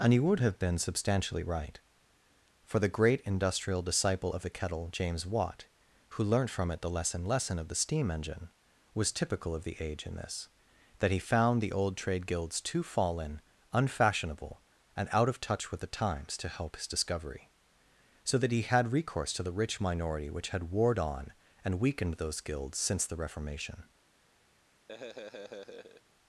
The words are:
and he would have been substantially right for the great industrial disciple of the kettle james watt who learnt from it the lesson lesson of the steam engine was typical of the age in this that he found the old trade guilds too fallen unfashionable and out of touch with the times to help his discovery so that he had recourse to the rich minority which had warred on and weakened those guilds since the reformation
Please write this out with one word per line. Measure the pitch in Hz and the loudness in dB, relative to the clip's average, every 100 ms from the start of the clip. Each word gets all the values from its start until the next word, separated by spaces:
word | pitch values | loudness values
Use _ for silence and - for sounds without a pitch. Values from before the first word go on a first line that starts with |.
and | 120 | 8
he | 120 | 6
would | 156 196 | 6 4
have | 120 92 | 2 2
been | 90 85 | 0 0
substantially | - 82 - 98 - 82 | 0 -2 2 2 0 -4
right | 85 82 71 - _ _ _ _ _ _ _ _ | -2 -4 -4 -12 _ _ _ _ _ _ _ _
for | - 113 | -2 2
the | 101 | 2
great | - 113 135 | 6 6 6
industrial | - 95 95 - - 90 | 0 2 2 0 -2 -2
disciple | 90 - 98 95 90 | 2 2 2 2 0
of | 85 | -2
the | 87 | -6
kettle | - 92 82 85 | -4 -4 -4 -6
james | - 87 82 90 | -2 -2 -2 -2
watt | 110 87 - - _ _ _ _ | 0 -2 -4 -20 _ _ _ _
who | - | -2
learnt | 104 117 127 | 2 4 2
from | - 87 | 0 -2
it | 80 | -2
the | 87 | -2
lesson | 85 85 87 90 | -2 -2 -4 0
lesson | 131 - 90 | 0 0 -4
of | 80 | -2
the | |
steam | 87 - 156 117 | -4 0 0 0
engine | 80 76 76 - _ _ _ _ | 0 -4 -8 -12 _ _ _ _
was | 107 104 | 0 0
typical | - 170 92 85 80 | 0 -2 0 -2 -4
of | |
the | 82 - | -4 -6
age | 80 76 - | -6 -6 -8
in | |
this | 85 - - - _ _ _ _ - | -10 -8 -10 -12 _ _ _ _ 0
that | 92 | 2
he | 92 | 2
found | - 117 117 120 | 4 6 6 4
the | 104 | 2
old | 90 98 92 | 2 2 0
trade | - 92 90 | 0 0 0
guilds | 87 82 - | -2 -2 -4
too | - 170 | -2 -4
fallen | 170 - 90 85 76 76 _ _ _ | 0 2 2 0 -4 -8 _ _ _
unfashionable | 113 135 - 110 - 85 73 - - _ _ _ - | 2 2 6 4 4 -4 -6 -10 -12 _ _ _ -6
and | 98 | 0
out | 107 120 | 4 4
of | 123 | 2
touch | - 104 - | -2 -2 -2
with | 90 | -6
the | 92 | -6
times | - 107 73 71 - | 0 0 0 -6 -8
to | 90 | -6
help | - 80 - | -6 -8 -6
his | - | -6
discovery | 85 - 85 76 - - _ _ _ _ _ _ _ | -4 -2 -2 -4 -12 -18 _ _ _ _ _ _ _
so | - 131 | 0 2
that | 127 | 4
he | 120 | 2
had | 110 123 117 | 4 4 4
recourse | 135 160 - 71 | 0 0 -4 -4
to | - | -4
the | 90 87 | -4 -2
rich | 110 - | -2 0
minority | 95 85 82 78 73 | 0 2 0 -2 -4
which | 82 - | -6 -4
had | 95 85 | -4 -2
warred | 98 117 110 | 4 4 4
on | 78 69 69 - _ _ | 0 -2 -10 -16 _ _
and | 95 92 | -2 2
weakened | 131 139 90 78 | 2 2 -2 -2
those | 80 - | -4 -4
guilds | - 73 67 - | -6 -6 -4 -4
since | - 98 | -2 -2
the | - 82 | -2 -4
reformation | 78 - 76 73 - 78 - _ _ _ _ _ _ _ _ _ - 110 120 120 107 110 101 104 98 - 92 98 _ _ | -6 -6 -6 -6 -8 -12 -18 _ _ _ _ _ _ _ _ _ -18 -12 -12 -12 -12 -14 -14 -14 -14 -16 -18 -20 _ _